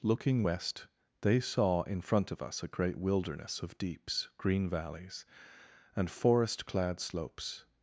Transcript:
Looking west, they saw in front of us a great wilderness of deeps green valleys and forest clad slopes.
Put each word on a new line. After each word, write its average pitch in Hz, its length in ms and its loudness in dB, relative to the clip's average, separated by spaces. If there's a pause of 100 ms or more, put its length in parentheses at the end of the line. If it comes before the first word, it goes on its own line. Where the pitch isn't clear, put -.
Looking 117 400 2
west, - 440 -2 (360)
they 113 180 6
saw 92 420 2
in 92 200 -4
front 101 280 2
of - 100 -6
us - 220 -6
a 82 60 -8
great 90 260 0
wilderness 87 680 -2
of 87 160 -8
deeps - 580 -6
green 95 320 2
valleys 82 560 -6 (720)
and 92 120 2
forest 120 580 2
clad 90 340 -2
slopes. - 640 -8 (180)